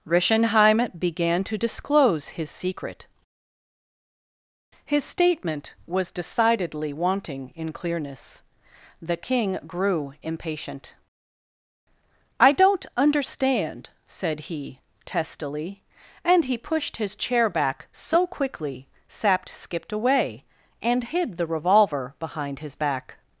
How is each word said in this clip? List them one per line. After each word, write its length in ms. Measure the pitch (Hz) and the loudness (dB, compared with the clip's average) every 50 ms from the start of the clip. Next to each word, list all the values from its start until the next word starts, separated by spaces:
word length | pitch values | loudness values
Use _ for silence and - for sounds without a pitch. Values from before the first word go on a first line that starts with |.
| _ | _
Rischenheim 800 | 147 170 180 175 - 220 220 226 - 214 220 208 214 214 220 247 - - | 2 2 2 4 4 4 4 2 4 4 6 6 6 6 4 2 -2 -2
began 460 | 160 180 175 165 - 170 170 170 180 190 | -2 -2 -2 0 0 0 2 2 0 0
to 160 | - 220 196 | -2 -2 -2
disclose 680 | 233 226 - - - - 285 302 277 226 175 151 - - | -2 -4 -4 -8 -4 2 4 6 6 6 4 2 -4 -8
his 200 | - - 160 151 | -6 -6 -6 -6
secret. 580 | - - - 185 180 - - 104 92 _ - _ _ _ _ _ _ _ _ _ _ _ _ _ _ _ _ _ _ _ _ _ _ _ _ _ _ _ _ _ _ _ _ _ _ _ _ | -6 -4 -4 -4 -4 -4 -8 -8 -10 _ -18 _ _ _ _ _ _ _ _ _ _ _ _ _ _ _ _ _ _ _ _ _ _ _ _ _ _ _ _ _ _ _ _ _ _ _ _
His 200 | - 294 294 - | 0 0 0 0
statement 720 | - - - 349 349 349 - - 170 156 147 - - - _ - | -2 0 2 4 4 4 2 -2 -4 -4 -4 -8 -12 -18 _ -10
was 260 | - 175 190 180 - | -2 -2 -2 -2 -2
decidedly 800 | _ 185 160 - - - 226 226 233 208 185 160 - 151 156 151 | _ -8 -8 -4 0 2 4 4 4 2 0 -4 -4 -4 -4 -4
wanting 600 | 143 151 170 180 190 196 196 - 147 135 131 127 - | -4 -2 0 0 0 0 -4 -6 -8 -8 -10 -12 -10
in 160 | 160 160 160 | -8 -8 -8
clearness. 720 | 151 - - 170 170 170 151 139 135 - - - - - _ _ _ _ _ _ - - - - _ _ | -8 -6 -4 -2 -2 -2 -4 -6 -8 -12 -14 -16 -18 -20 _ _ _ _ _ _ -20 -20 -20 -20 _ _
The 180 | 165 160 170 | -4 -4 -4
king 420 | 170 - - 254 247 220 196 190 - - | -4 -2 -2 0 0 2 0 -2 -4 -6
grew 460 | 165 175 175 190 202 190 160 143 139 139 _ - | -8 -4 -2 0 0 0 0 -2 -6 -10 _ -6
impatient. 720 | 160 165 160 - 170 156 147 - - 139 139 - - - _ _ _ _ _ _ _ _ _ _ _ _ _ _ _ _ _ _ _ _ _ _ _ _ _ _ _ _ _ | -6 -6 -4 -4 -6 -6 -6 -8 -10 -10 -12 -14 -16 -20 _ _ _ _ _ _ _ _ _ _ _ _ _ _ _ _ _ _ _ _ _ _ _ _ _ _ _ _ _
"I 120 | 226 269 | 6 6
don't 340 | 285 - 381 392 403 - - - _ | 8 8 6 6 4 2 -6 -6 _
understand," 920 | 247 277 302 285 294 262 - - _ 262 269 269 220 165 147 - - - - _ _ _ | 2 2 4 4 2 -2 -2 -4 _ 0 0 2 0 -2 -4 -6 -12 -16 -18 _ _ _
said 340 | - - - - 165 156 151 | -14 -8 -4 -2 -2 -2 -4
he 400 | 147 - 175 147 139 131 131 _ _ _ _ _ _ | -6 -8 -8 -6 -6 -10 -12 _ _ _ _ _ _
testily, 760 | - - 180 156 - - - 151 143 147 151 156 185 196 _ _ _ _ _ - - - - _ | -4 -4 -4 -4 -4 -8 -8 -8 -6 -4 -6 -6 -6 -10 _ _ _ _ _ -20 -20 -20 -4 _
and 220 | 330 370 349 277 | 4 4 4 4
he 120 | 254 254 | 2 -2
pushed 400 | 226 - - 320 311 - - - | -4 -2 -2 -2 -2 -2 -4 -4
his 180 | - 220 196 - | -4 -4 -4 -4
chair 340 | - - - 247 240 233 208 | -6 -4 0 2 2 2 2
back 380 | 165 165 147 135 135 _ - _ | 2 2 0 0 0 _ -14 _
so 340 | _ - - - 320 349 370 | _ -14 -4 2 2 2 2
quickly 640 | 349 - - 277 - - - 156 143 135 127 135 _ _ _ _ | 2 -2 -4 -4 -4 -4 -6 -6 -6 -6 -8 -14 _ _ _ _
Sapt 420 | _ - - - 208 185 185 - - | _ -10 0 2 2 2 2 0 -10
skipped 440 | - - - - - 165 - - 214 | -12 -12 -10 -6 -6 -6 -6 -4 -6
away, 520 | 214 214 254 277 262 180 123 107 123 _ _ _ _ _ _ _ _ | 0 2 2 2 2 2 -2 -6 -12 _ _ _ _ _ _ _ _
and 220 | - 240 240 254 233 | -2 0 0 0 -2
hid 320 | - - 349 349 247 175 | -2 -2 -2 -2 -2 -2
the 100 | 170 170 | -4 -2
revolver 680 | 156 165 156 151 175 196 214 208 180 151 139 127 131 - | -2 -2 -2 2 6 6 6 6 6 2 -4 -4 -6 -8
behind 420 | _ 160 156 - 160 143 139 139 - | _ -10 -8 -6 -6 -4 -4 -4 -6
his 160 | 156 147 - | -8 -12 -6
back. 440 | _ 151 147 135 127 - - - _ _ _ _ _ | _ -2 -2 -2 -4 -6 -12 -20 _ _ _ _ _